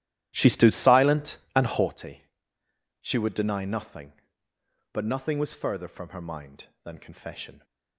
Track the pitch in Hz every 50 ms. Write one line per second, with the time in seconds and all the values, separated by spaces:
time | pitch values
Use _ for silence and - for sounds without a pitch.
0 | _ _ _ _ _ _ - - - 123 - - - 113 - - - 135 123 131
1 | 135 143 151 147 147 - - - _ _ _ 131 135 117 - - 123 87 - -
2 | - 78 73 - _ _ _ _ _ _ _ _ _ _ _ _ _ _ _ _
3 | _ - - 120 107 110 92 - 104 107 104 98 95 98 107 107 - - - 80
4 | 71 71 _ _ _ _ _ _ _ _ _ _ _ _ _ _ _ _ _ 107
5 | 104 107 127 139 - - 151 143 147 143 - - - 127 101 90 90 85 - -
6 | 90 82 98 90 87 85 80 76 73 69 69 - - _ _ _ _ 85 82 80
7 | - - 80 - - - 80 - - - 71 71 _ _ _ _ _ _ _